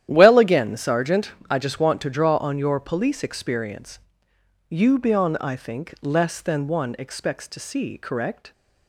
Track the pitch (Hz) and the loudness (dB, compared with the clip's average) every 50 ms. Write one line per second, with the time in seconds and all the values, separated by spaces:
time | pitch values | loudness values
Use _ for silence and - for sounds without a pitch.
0 | _ - 151 156 185 226 240 247 233 180 185 143 113 104 104 113 - 143 120 120 | _ 0 8 10 10 10 10 8 6 6 4 2 2 -2 -6 -6 -4 -2 -2 -2
1 | 127 139 180 202 208 - - _ - _ 143 135 131 135 - - 160 160 147 - | 0 0 0 -2 -2 -4 -16 _ -6 _ -4 -2 -2 -4 -2 0 0 0 0 0
2 | - 143 123 143 160 160 156 - - 147 139 143 139 147 143 139 - - 165 175 | -4 -6 -2 0 2 2 2 0 -2 -4 -4 -2 -2 -2 -2 -4 -4 -6 -4 -2
3 | 233 277 277 - - 131 - - - 151 123 117 113 104 101 - 120 - - - | -2 -4 -4 -6 -8 -10 -10 -10 -6 -6 -6 -4 -6 -8 -10 -14 -16 -20 -20 -20
4 | _ _ _ _ _ _ _ _ _ _ _ _ _ _ 165 160 208 254 269 254 | _ _ _ _ _ _ _ _ _ _ _ _ _ _ -2 0 2 2 2 2
5 | 247 233 214 196 185 165 156 - - 143 127 127 - - 113 127 170 - - _ | 0 0 0 2 0 0 -2 -4 -4 -6 -6 -8 -8 -10 -10 -10 -12 -14 -16 _
6 | - 143 147 165 170 160 - - - - 156 147 143 143 165 170 139 120 - - | -6 -2 0 0 0 0 -4 -8 -6 -4 -4 -4 -4 -4 -4 -4 -4 -6 -8 -10
7 | 127 - - - - 165 143 - - - - 135 - - - 277 233 120 104 - | -12 -14 -14 -8 -6 -6 -6 -6 -14 -18 -16 -16 -16 -10 -8 -6 -6 -6 -10 -12
8 | - - 135 120 117 165 - _ _ - _ _ _ _ _ _ _ | -10 -8 -6 -4 -4 -6 -8 _ _ -20 _ _ _ _ _ _ _